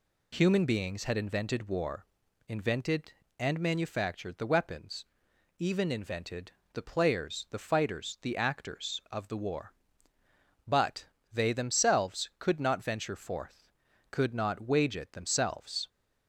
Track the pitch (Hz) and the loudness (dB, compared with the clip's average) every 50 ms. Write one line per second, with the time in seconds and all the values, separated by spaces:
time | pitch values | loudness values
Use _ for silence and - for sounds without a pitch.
0 | _ _ _ _ _ _ - - 165 185 196 196 180 127 113 104 95 92 95 98 | _ _ _ _ _ _ 2 4 6 6 6 6 4 4 2 2 0 -2 -4 -4
1 | - - 117 107 107 101 101 104 107 107 131 120 110 98 98 90 82 71 71 - | -2 0 0 0 0 0 -2 -2 0 0 -2 -4 -2 -2 -2 -2 0 -2 -4 -8
2 | - _ _ _ _ _ _ _ _ - 113 110 95 113 117 131 131 - 160 156 | -12 _ _ _ _ _ _ _ _ -8 -8 -2 0 0 0 0 0 0 -2 -2
3 | - - - _ _ _ _ - 120 135 156 165 170 165 165 165 165 - - 123 | -2 -10 -20 _ _ _ _ -4 -2 -2 0 0 0 0 0 0 -2 -2 0 0
4 | 104 90 - - - 92 85 - 113 113 156 170 - - 90 76 - - - - | 0 0 -2 -6 -10 -10 -6 -6 0 4 4 2 2 0 -10 -12 -10 -12 -14 -14
5 | - _ _ _ _ _ _ _ _ _ _ _ 170 185 196 185 196 165 127 110 | -14 _ _ _ _ _ _ _ _ _ _ _ -2 -2 0 0 0 0 -2 -4
6 | 98 - 92 85 85 - 90 90 90 - _ _ _ _ _ 120 - - - 165 | -4 -6 -8 -8 -8 -8 -10 -10 -10 -12 _ _ _ _ _ -10 -10 -4 0 2
7 | 170 165 120 90 76 76 - - - _ - 104 - - 160 156 156 135 95 76 | 4 4 2 2 -2 -6 -8 -10 -10 _ -10 -10 -2 2 2 2 2 2 -2 -6
8 | - - - _ - 123 120 - 113 131 147 - - - - - - - - - | -8 -10 -12 _ -6 -4 -2 0 -2 -2 -2 -4 -10 -12 -12 -10 -8 -8 -8 -8
9 | _ _ - 107 101 - 110 107 104 101 85 73 - - _ _ _ _ _ _ | _ _ -10 -10 -6 -6 -8 -4 -4 -4 -4 -6 -8 -12 _ _ _ _ _ _
10 | _ _ _ _ _ _ _ _ _ _ _ _ _ 110 143 139 117 - _ - | _ _ _ _ _ _ _ _ _ _ _ _ _ 2 4 4 4 2 _ -12
11 | - _ _ _ _ _ 110 117 113 117 120 123 123 123 - - 208 233 196 120 | -18 _ _ _ _ _ -2 2 2 2 2 0 -2 0 2 4 6 6 6 4
12 | 95 92 - - - - _ _ - 185 175 156 135 131 131 101 - 120 110 110 | 2 0 -4 -8 -8 -8 _ _ 0 0 0 2 2 0 0 0 0 -4 -4 -2
13 | - - 98 - - - 95 78 62 - - _ _ _ _ _ _ _ _ _ | -4 -6 -8 -8 -4 -4 -4 -4 -4 -8 -14 _ _ _ _ _ _ _ _ _
14 | _ _ - - 131 123 117 113 110 104 101 - 113 117 139 151 147 139 - 82 | _ _ 0 0 0 2 2 0 0 0 0 -2 0 2 4 4 4 2 0 -6
15 | 69 _ - 90 90 - - - 127 95 - - - - - - - - _ _ | -8 _ -10 -10 -4 -2 2 2 2 0 -2 -6 -10 -8 -6 -6 -6 -8 _ _
16 | _ _ _ _ _ | _ _ _ _ _